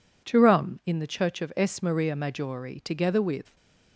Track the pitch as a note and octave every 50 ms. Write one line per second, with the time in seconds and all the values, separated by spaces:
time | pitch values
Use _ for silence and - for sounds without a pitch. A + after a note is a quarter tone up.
0 | _ _ _ _ _ - - A#3 A#3 A3+ G3 D3+ - F#3 F3 - _ F3+ E3+ D#3+
1 | D#3 D3 - - F#3+ F3 F3 - E3+ D3+ - - G3 F#3+ - - - F3 D#3+ D#3+
2 | D#3+ D#3 D3 C#3+ D3 C#3+ C3 - D3 C3 C3 B2 B2+ C3 - C3+ _ - E3 D3
3 | F3 F3+ F3+ A3 G#3 F3+ C#3+ - - - _ _ _ _ _ _ _ _ _